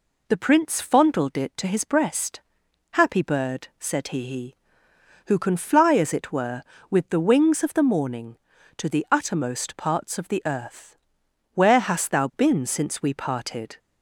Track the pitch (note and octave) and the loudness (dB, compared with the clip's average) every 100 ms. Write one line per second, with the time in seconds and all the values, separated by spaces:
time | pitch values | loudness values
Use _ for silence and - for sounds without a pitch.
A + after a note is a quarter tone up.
0 | _ _ _ A3+ - D#4 D#4+ - - B3 | _ _ _ -2 4 4 4 -6 2 4
1 | D#4 G3+ C#3 C#3+ C3+ - F#3+ G#3 - D4 | 4 2 -2 -2 -6 -6 -4 -4 0 0
2 | A3+ - - - _ _ _ _ _ - | 0 -4 -8 -10 _ _ _ _ _ 2
3 | E4+ F#3+ D#3 C#3+ C3 B2+ - _ - D3 | 2 2 0 -2 -2 -6 -12 _ -6 -6
4 | - C3+ B2 B2+ B2 _ _ _ _ _ | -4 -8 -6 -10 -10 _ _ _ _ _
5 | _ _ - G3 - F3+ - D4+ E4 C#4 | _ _ -2 0 0 -2 2 4 6 4
6 | A#3+ - - C#3+ A#2+ B2 - - _ F#3+ | 0 -4 -4 -6 -4 -8 -12 -20 _ -2
7 | - E3+ E3+ C4 D#4+ D4+ D#4+ - C#4 F3+ | 0 0 4 4 4 2 -2 0 2 0
8 | C3+ A#2+ A#2 A#2+ _ _ _ - D#3+ D3+ | -4 -8 -14 -20 _ _ _ -8 -2 -2
9 | - G3 - E3 B2 B2 - - D#3+ E3 | 0 -2 0 -4 -4 -6 -10 -6 -4 -4
10 | - - F3+ G3 D#3 C3+ A2+ - - _ | -4 -12 -6 -4 -4 -6 -10 -20 -20 _
11 | _ _ _ _ _ - F#3+ B3 G3 E3+ | _ _ _ _ _ 2 4 4 2 -4
12 | - D3 C#3 - C#4+ G3+ B2 - D3 - | 0 0 -2 0 2 2 -2 -4 -4 -2
13 | D3 C3+ - B2+ - B2 A2 - _ _ | -4 -4 -6 -6 -6 -10 -12 -16 _ _